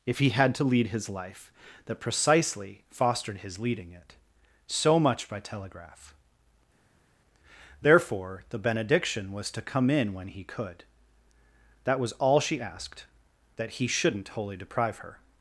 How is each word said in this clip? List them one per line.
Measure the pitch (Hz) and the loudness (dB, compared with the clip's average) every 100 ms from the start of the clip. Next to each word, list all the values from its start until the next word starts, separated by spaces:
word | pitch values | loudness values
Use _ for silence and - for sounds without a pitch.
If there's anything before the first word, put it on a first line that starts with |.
If | - 123 | -4 2
he | 139 | 2
had | 113 131 | 6 4
to | 123 | 4
lead | 139 123 113 | 2 4 2
his | 113 104 | -2 -6
life, | 98 92 - - _ - - | -10 -10 -16 -20 _ -20 -20
that | - 113 | -10 -6
precisely | - - - 165 151 104 98 101 _ | -4 0 4 4 2 -6 -12 -16 _
fostered | - 123 120 - 98 | 0 0 2 -6 -10
his | 101 90 | -12 -4
leading | 120 110 87 | -4 -4 -8
it | 87 - - _ _ _ _ | -18 -20 -20 _ _ _ _
so | - - 156 165 | -8 0 4 6
much | 147 117 - | 4 2 -6
by | 104 | -12
telegraph: | - 107 95 90 85 - - _ _ _ _ _ _ _ _ _ _ _ _ _ _ - - - | -10 -10 -10 -14 -18 -20 -20 _ _ _ _ _ _ _ _ _ _ _ _ _ _ -20 -20 0
therefore | 147 143 - 101 92 95 - | 6 6 6 -6 -6 -12 -12
the | 113 | -2
benediction | 117 110 107 170 - 113 95 | 0 0 2 2 2 -6 -8
was | 98 104 | -8 -8
to | - | -10
come | - 135 127 | -4 2 2
in | 147 107 | 2 0
when | 95 92 | -4 -10
he | 95 | -12
could. | 87 - 101 85 - _ _ _ _ _ _ _ _ _ | -12 -10 -10 -12 -20 _ _ _ _ _ _ _ _ _
That | - 135 | -2 0
was | 117 | -2
all | - 135 147 | 0 4 4
she | - 147 | 2 -4
asked, | 107 80 - - - _ _ _ _ - | -6 -12 -16 -16 -20 _ _ _ _ -10
that | 113 | -10
he | - 123 | -4 -2
shouldn't | - 170 101 92 | 2 0 0 -8
wholly | - 101 95 | -8 -6 -8
deprive | 95 - 113 98 | -6 -2 -2 -2
her. | 87 - _ _ | -16 -18 _ _